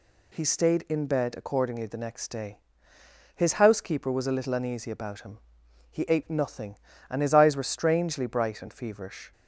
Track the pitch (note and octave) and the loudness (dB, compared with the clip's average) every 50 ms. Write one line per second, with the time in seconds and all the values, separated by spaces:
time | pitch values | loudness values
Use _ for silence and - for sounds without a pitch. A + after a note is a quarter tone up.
0 | _ _ _ _ _ _ - - D#3 - - - E3+ E3 E3+ E3+ - - D#3 D3+ | _ _ _ _ _ _ -8 -6 -4 -4 0 2 2 2 2 2 0 -2 -4 -4
1 | D3 C3+ C#3+ C3 B2 A#2+ - - - - C#3+ C3+ C3 A#2+ A#2 A#2 A2+ G#2 A2+ A2+ | 0 0 0 0 0 -2 -4 -8 -8 -2 0 0 0 0 -2 -6 -6 -6 -6 -8
2 | A#2 A2+ - - - - - A2 G#2+ G2+ G2+ _ _ _ _ _ _ _ - - | -8 -10 -8 -10 -12 -8 -8 -8 -8 -10 -12 _ _ _ _ _ _ _ -20 -20
3 | - - - - - _ _ - F3 E3 - - G#3 G#3+ A3 - - - E3 C3+ | -20 -20 -20 -20 -20 _ _ 0 0 0 4 6 6 6 6 4 0 -4 -4 -2
4 | - C3 B2+ C3 B2+ C3+ C3 C3 B2+ C3 B2 B2 B2 B2 B2 A#2 - A#2+ A2 - | -2 -2 -2 0 0 0 -2 0 0 -2 -2 -2 -2 -4 -6 -6 -6 -8 -8 -8
5 | A2+ G#2 G2+ - - A#2+ A#2+ - - _ _ _ _ _ _ - _ _ - - | -8 -10 -10 -10 -14 -16 -18 -18 -20 _ _ _ _ _ _ -20 _ _ -6 -6
6 | D#3 - E3 D#3 - - D#3+ D3+ C#3+ - - - A2+ G2+ G2+ - _ - - - | 0 2 0 0 0 -2 -2 -2 -2 -2 -4 -10 -10 -10 -12 -16 _ -20 -20 -20
7 | - - - C#3 D3 C#3 D3+ D3+ D3+ D#3 C#3 C#3 B2+ - - - - D#3+ D#3+ E3+ | -12 -6 -2 0 2 6 8 8 8 8 6 0 -6 -6 -6 0 2 2 2 2
8 | F3 E3+ D3 C#3+ B2+ A#2+ - B2 A2+ A2 G#2+ - G#2+ G#2+ - - B2 A2+ G2+ G#2 | 0 -2 -2 -4 -4 -2 0 -2 -2 -2 -4 -8 -14 -14 -12 -10 -10 -10 -8 -8
9 | F#2+ G2 - - - - _ _ _ | -12 -12 -12 -16 -18 -20 _ _ _